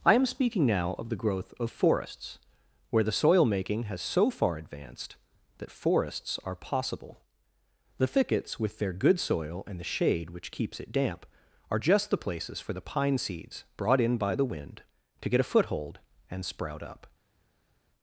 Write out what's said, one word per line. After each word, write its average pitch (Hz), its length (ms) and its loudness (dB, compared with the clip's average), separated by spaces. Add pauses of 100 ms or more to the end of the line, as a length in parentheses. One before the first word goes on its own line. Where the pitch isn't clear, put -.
I 185 120 8
am 262 100 6
speaking 233 400 2
now 92 320 2
of 117 120 -8
the 107 120 -4
growth 98 380 0
of 117 120 -2
forests, - 680 0 (500)
where 110 140 2
the 104 80 0
soil 160 340 4
making 107 380 0
has 101 180 -6
so 208 300 2
far 87 260 0
advanced 71 580 -12 (440)
that - 100 -8
forests - 720 -2
are 92 120 -4
possible. - 680 -6 (800)
The 131 80 4
thickets, - 520 0
with 110 200 -2
their 98 140 0
good 139 260 4
soil 82 480 -2
and 92 120 -8
the 87 120 -8
shade 85 400 0
which 87 180 -10
keeps - 300 -4
it - 120 -10
damp, 117 360 -2 (420)
are 107 80 0
just 151 360 2
the - 120 0
places 85 380 -6
for - 120 -6
the 90 80 -4
pine 139 380 0
seeds - 460 -8 (100)
brought 117 240 2
in 120 180 4
by 101 200 0
the 139 80 2
wind 76 380 -8 (360)
to 107 100 -6
get 123 120 4
a - 100 -2
foothold 78 480 0 (320)
and 92 140 -6
sprout 76 360 -8
up. - 280 -14 (920)